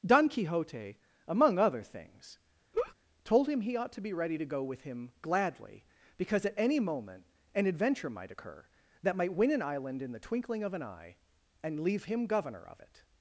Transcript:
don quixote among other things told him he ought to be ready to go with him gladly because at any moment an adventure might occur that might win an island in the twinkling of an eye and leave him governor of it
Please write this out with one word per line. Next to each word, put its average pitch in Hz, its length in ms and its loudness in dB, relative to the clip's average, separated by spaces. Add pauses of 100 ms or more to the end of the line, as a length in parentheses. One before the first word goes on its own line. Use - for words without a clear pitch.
don 277 260 8
quixote 156 680 -2 (300)
among 202 320 4
other 143 240 4
things - 560 -18 (880)
told 269 240 6
him 269 120 0
he 240 140 -2
ought 240 160 -4
to 220 100 -10
be 202 120 -4
ready 165 240 -2
to 156 80 -4
go 139 180 -4
with 131 180 -6
him 123 300 -10 (100)
gladly 151 640 -2 (320)
because 202 300 0
at 202 100 0
any 262 240 4
moment 117 460 -4 (280)
an 202 120 4
adventure 190 440 2
might 95 220 -8
occur - 380 -14 (340)
that 185 160 2
might 180 160 0
win 220 180 4
an 269 120 0
island 135 400 -4
in 127 80 -6
the 113 80 -8
twinkling 233 440 -4
of 190 120 -4
an 165 80 -4
eye 87 340 -12 (460)
and 160 160 -2
leave 185 260 0
him 233 220 -2
governor 156 340 -2
of - 220 -18
it - 240 -20 (160)